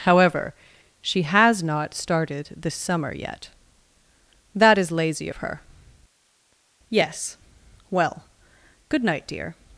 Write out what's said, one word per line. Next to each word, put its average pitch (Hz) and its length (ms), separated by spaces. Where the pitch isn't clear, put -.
However, 180 520
she - 220
has 202 400
not 151 320
started 151 640
this 160 160
summer 160 400
yet." - 380
"That 202 240
is 175 100
lazy 160 400
of - 120
her." - 240
"Yes. - 480
Well, 175 320
good 302 140
night, 175 240
dear. - 300